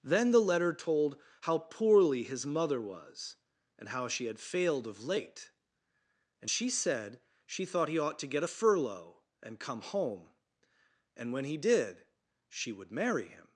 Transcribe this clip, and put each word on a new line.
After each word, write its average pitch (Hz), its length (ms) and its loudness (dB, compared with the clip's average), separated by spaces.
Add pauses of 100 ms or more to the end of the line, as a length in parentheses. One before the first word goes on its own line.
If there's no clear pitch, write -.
Then 208 280 2
the 233 80 10
letter 175 340 4
told 151 440 0 (240)
how 165 180 2
poorly 185 640 6
his 127 220 -6
mother 143 360 0
was 87 540 -12 (420)
and 101 120 -14
how 127 180 -4
she 117 180 -4
had 110 140 -6
failed 160 480 -2
of 107 180 -12
late, - 460 -6 (920)
and 110 100 -6
she 247 220 -2
said 120 480 -2 (280)
she - 180 -6
thought 170 240 0
he 160 100 0
ought 151 220 -2
to 147 60 -6
get 139 180 -2
a 135 40 -2
furlough 120 720 0 (240)
and 110 160 -12
come 120 220 -8
home, 110 480 -4 (880)
and 120 160 -8
when 135 120 -4
he 147 120 -6
did 151 460 0 (460)
she - 240 -8
would 95 200 -12
marry 151 360 -2
him. 85 140 -20 (140)